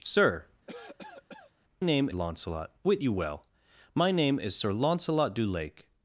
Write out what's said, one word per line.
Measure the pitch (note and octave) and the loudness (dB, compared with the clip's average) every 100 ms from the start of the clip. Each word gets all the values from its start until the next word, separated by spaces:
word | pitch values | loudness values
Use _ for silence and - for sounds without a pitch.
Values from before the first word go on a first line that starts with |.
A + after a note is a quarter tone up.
Sir, | - G3+ E3+ E2+ - _ - - - - G#5+ F5 _ G#5+ D#5+ _ _ _ | 2 4 4 2 -12 _ -18 -18 -18 -16 -18 -18 _ -20 -20 _ _ _
name | F3+ C#3+ C#3 | 2 2 2
Launcelot, | F2+ E2+ E2 - D#2+ D#2+ _ | 0 -2 -4 -6 -6 -8 _
wit | F#3 G#3 | 0 2
you | C3+ | 2
well | F#2+ D#2 D2 _ _ _ - _ - | 0 -2 -6 _ _ _ -20 _ 0
my | F3+ | 2
name | F3+ C#3+ C#3 | 4 2 2
is | G2+ - | -2 -2
Sir | G#2+ | -2
Launcelot | G2+ C#3+ F3 - D#3 C#3 | 0 0 0 0 0 0
du | G#2+ G#2+ | 0 -2
Lake. | F2+ D#2 - _ _ | -2 -6 -12 _ _